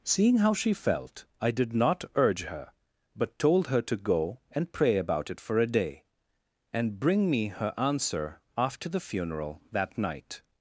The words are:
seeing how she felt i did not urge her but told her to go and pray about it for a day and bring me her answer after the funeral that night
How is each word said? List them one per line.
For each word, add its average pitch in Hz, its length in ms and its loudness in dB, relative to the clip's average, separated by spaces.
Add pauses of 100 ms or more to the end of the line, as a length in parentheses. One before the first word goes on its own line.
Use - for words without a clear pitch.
seeing 233 340 4
how 214 160 4
she 208 200 0
felt 71 520 -2 (160)
i 117 100 2
did 117 220 -2
not 120 320 2 (100)
urge 101 280 2
her 78 300 -10 (420)
but 113 240 -6
told 170 300 2
her 127 140 2
to 117 140 -4
go 98 440 -2 (100)
and 165 220 -4
pray 123 240 2
about 82 340 -2
it - 100 -10
for 110 180 -2
a 117 80 4
day 98 380 -2 (680)
and 110 280 -4
bring 185 300 2
me 110 180 0
her 104 280 -4
answer 110 640 -4 (160)
after 135 320 -4
the 180 120 -4
funeral 78 600 -6 (120)
that 98 240 -2
night 82 460 -6 (180)